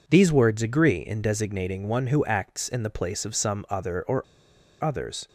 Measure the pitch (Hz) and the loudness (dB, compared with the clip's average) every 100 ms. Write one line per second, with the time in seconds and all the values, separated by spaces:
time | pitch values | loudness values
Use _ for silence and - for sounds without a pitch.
0 | _ 160 185 147 113 110 113 135 160 87 | _ 6 8 6 4 2 -2 4 2 2
1 | - 107 107 107 107 101 92 95 101 120 | -4 -2 -2 -2 -2 -4 -4 -4 -2 -2
2 | 127 147 - 107 - - - 127 110 - | 0 0 2 0 -2 -10 -6 -4 -6 -4
3 | 90 104 104 - 110 101 - 98 90 87 | -6 -6 -6 -4 -2 -4 -6 -6 -4 -4
4 | - 127 - _ _ _ _ _ 156 113 | -2 -4 -4 _ _ _ _ _ -4 -4
5 | 60 - - | -8 -10 -12